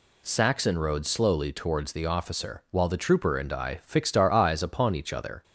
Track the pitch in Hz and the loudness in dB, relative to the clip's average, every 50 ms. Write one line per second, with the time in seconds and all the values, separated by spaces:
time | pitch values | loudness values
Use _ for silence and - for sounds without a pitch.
0 | _ _ _ _ _ - - - 110 120 139 - - 113 87 82 78 78 76 76 | _ _ _ _ _ -4 0 2 2 2 2 2 0 0 0 2 0 0 -2 -2
1 | 73 - - - 117 104 87 76 71 73 69 - - 87 78 76 73 - - 78 | -2 -4 -2 2 2 2 2 2 0 -4 -6 -4 -4 -2 -2 -2 -4 -6 -6 -4
2 | 80 82 85 87 - - - - - - - - _ _ - 90 90 85 90 85 | -2 -2 -2 -2 -4 -6 -8 -8 -8 -8 -12 -14 _ _ 0 0 2 2 0 -4
3 | - - 180 185 - 87 69 65 71 67 69 67 64 65 67 - _ - - - | 2 2 2 4 4 0 0 0 -2 -4 -4 -4 -4 -6 -6 -8 _ -2 -2 -2
4 | - - - 107 95 92 98 113 98 82 80 78 92 85 - - 127 113 92 73 | -2 2 4 4 4 6 6 6 4 4 2 0 -4 -6 -2 0 0 0 0 -2
5 | 71 - - 58 - - - - _ _ | -4 -6 -8 -8 -8 -10 -12 -14 _ _